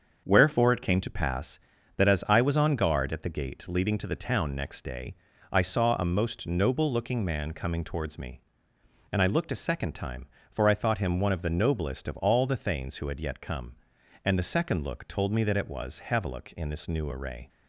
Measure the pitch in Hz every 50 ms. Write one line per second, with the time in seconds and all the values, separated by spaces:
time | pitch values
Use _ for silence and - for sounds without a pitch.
0 | _ _ _ _ _ - 98 107 139 151 - 123 120 120 123 - - - 90 92
1 | - - - - 78 69 65 65 - - - - _ _ _ _ _ _ _ -
2 | 98 101 98 92 - - 104 117 127 139 135 151 147 156 147 110 98 82 78 69
3 | 67 69 80 78 - 90 78 - 69 65 - - - - 87 90 95 104 104 101
4 | - 92 85 - - - 127 110 82 73 69 69 69 - - - _ 71 64 62
5 | 64 - - _ _ _ _ _ - _ - 95 90 - - 123 117 120 117 -
6 | 90 87 87 98 113 113 - - - 90 85 87 98 117 135 143 156 151 123 120
7 | 117 - 127 120 101 90 78 76 73 78 78 - - 85 82 85 80 - - 85
8 | 80 76 - - 69 64 65 - _ _ _ _ _ _ _ _ _ _ _ _
9 | _ _ - 101 92 92 107 160 - - 127 - - - 170 - - 80 71 -
10 | - 67 62 62 67 - _ - _ _ _ - 107 104 104 - - 113 110 95
11 | 104 90 90 90 98 101 98 85 90 85 82 87 104 131 139 101 82 69 67 -
12 | - - 67 - - 101 113 123 131 127 135 - - - 82 67 65 67 - -
13 | - 71 71 69 78 71 65 - - - 82 67 60 58 - _ _ _ _ _
14 | _ _ - - _ 98 98 92 92 - - 170 170 - 107 82 71 69 - -
15 | - - - 104 98 101 107 113 110 104 98 98 87 - 73 62 58 65 - -
16 | - - 120 117 95 69 64 62 - - - - 80 73 76 - - - 82 80
17 | 76 71 65 65 67 65 62 62 65 - _ _ _